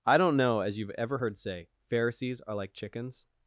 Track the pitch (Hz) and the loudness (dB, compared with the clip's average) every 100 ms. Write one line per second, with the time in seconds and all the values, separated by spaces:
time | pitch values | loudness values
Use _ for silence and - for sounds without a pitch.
0 | - 147 185 143 127 110 104 104 104 - | 6 6 6 4 4 4 0 -2 -6 -4
1 | 117 135 117 101 110 90 82 _ _ 120 | -4 -2 -2 -4 -8 -8 -12 _ _ 0
2 | 117 117 127 120 - 104 98 - 104 117 | 0 -2 -6 -6 -6 -6 -6 -10 -10 -8
3 | 127 - - _ | -10 -12 -20 _